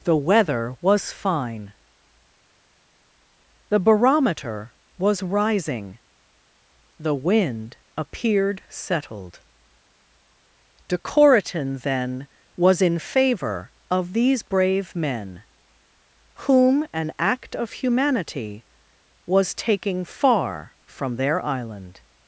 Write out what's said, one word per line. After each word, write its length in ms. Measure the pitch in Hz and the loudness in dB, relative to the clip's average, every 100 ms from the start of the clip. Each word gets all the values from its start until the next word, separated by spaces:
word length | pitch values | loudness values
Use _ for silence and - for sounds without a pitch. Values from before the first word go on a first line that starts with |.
The 140 | 175 160 | 2 2
weather 600 | 143 214 185 120 117 123 | 4 4 4 -2 -4 -2
was 320 | 180 202 - | 2 2 0
fine, 600 | - 202 160 123 113 101 - _ _ _ _ _ _ _ _ _ _ _ _ _ _ _ _ _ _ _ | -6 -2 -2 -2 -8 -12 -16 _ _ _ _ _ _ _ _ _ _ _ _ _ _ _ _ _ _ _
the 80 | 208 | 2
barometer 960 | 185 214 247 302 254 160 127 107 110 _ _ - | 4 4 4 4 2 -2 -6 -10 -10 _ _ -2
was 240 | 196 202 | 0 0
rising, 760 | 185 202 208 214 156 120 101 107 _ _ _ _ _ _ _ _ _ _ | -2 0 0 0 -2 -6 -8 -14 _ _ _ _ _ _ _ _ _ _
the 160 | 156 | -4
wind 640 | 143 147 220 165 113 110 - _ - | -2 2 2 2 -4 -8 -14 _ -10
appeared 640 | 156 - 226 202 196 190 - | -8 -4 0 2 0 -4 -12
settled, 720 | - - 170 - 107 92 - _ _ _ _ _ _ _ _ _ _ _ _ _ _ - | -16 -4 -4 -4 -12 -12 -16 _ _ _ _ _ _ _ _ _ _ _ _ _ _ -6
decoratin 960 | 180 - - 294 233 - 175 135 135 | -6 0 6 6 6 2 -4 -4 -4
then 460 | 143 131 127 127 139 _ _ - | -2 -2 -2 -6 -10 _ _ 2
was 240 | 180 185 | 2 4
in 180 | 180 170 | 2 0
favor 720 | - 262 262 233 120 92 101 _ _ | -2 0 2 0 -2 -6 -8 _ _
of 220 | 185 175 | -2 -2
these 320 | 208 247 262 | 0 2 0
brave 540 | - 190 185 190 185 175 | 0 0 2 0 -4 -4
men 480 | 151 120 98 90 - _ _ _ _ _ _ _ _ - - | -2 -4 -8 -14 -18 _ _ _ _ _ _ _ _ -8 2
whom 380 | 262 254 277 302 | 4 4 2 -2
an 200 | 160 156 - | -4 -6 -2
act 360 | 180 247 - - | -2 -2 -6 -8
of 280 | 233 - | -8 -4
humanity 840 | 254 240 285 247 165 139 107 104 _ _ _ _ _ _ - | -2 0 0 -2 -4 -8 -8 -10 _ _ _ _ _ _ 0
was 260 | 190 190 | 0 0
taking 500 | - - 202 208 180 | -4 -2 -2 -2 -4
far 720 | 180 - 269 214 120 82 78 _ _ | -6 0 2 4 0 -4 -12 _ _
from 320 | - 135 120 | -6 -4 -2
their 220 | 139 170 | 0 0
island. 640 | 156 131 117 104 92 95 _ _ | -2 -4 -6 -10 -14 -18 _ _